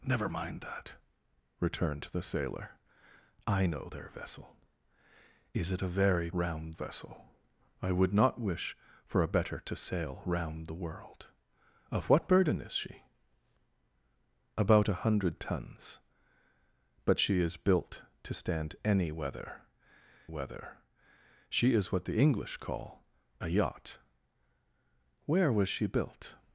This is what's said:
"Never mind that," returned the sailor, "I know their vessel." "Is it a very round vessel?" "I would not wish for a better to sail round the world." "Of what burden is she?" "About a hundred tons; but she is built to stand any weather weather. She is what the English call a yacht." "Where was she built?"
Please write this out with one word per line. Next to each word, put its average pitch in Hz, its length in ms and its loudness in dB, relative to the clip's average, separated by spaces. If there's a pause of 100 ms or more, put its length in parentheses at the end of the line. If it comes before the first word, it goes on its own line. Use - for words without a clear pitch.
"Never 123 240 -2
mind - 340 -6
that," - 340 -12 (640)
returned 78 520 -2
the 87 120 -4
sailor, 64 480 -4 (760)
"I 98 220 2
know 80 220 -4
their - 220 -10
vessel." - 460 -12 (960)
"Is 92 200 0
it 90 100 -2
a 92 180 -2
very 87 320 4
round 82 440 -4
vessel?" - 640 -10 (480)
"I 95 80 -2
would 92 220 4
not 110 280 4
wish 95 360 -4 (280)
for - 180 0
a 80 60 2
better 85 320 0
to - 140 -8
sail 82 500 -4
round 80 440 -2
the 85 120 -8
world." - 500 -10 (600)
"Of 98 180 -4
what 151 200 6
burden 170 320 4
is - 140 -10
she?" - 280 -6 (1500)
"About 107 320 6
a 95 140 -2
hundred 101 380 2
tons; - 580 -8 (1040)
but 95 140 4
she 95 220 2
is 85 160 0
built - 480 0 (180)
to - 120 -6
stand 78 500 -2
any 98 260 4
weather 71 520 -8 (640)
weather. - 520 -8 (680)
She 123 240 2
is 107 200 2
what 90 140 0
the 85 120 0
English 120 380 2
call - 480 -8 (360)
a - 60 -4
yacht." 87 520 -2 (1300)
"Where 165 260 4
was 101 160 4
she - 180 0
built?" - 480 -4 (200)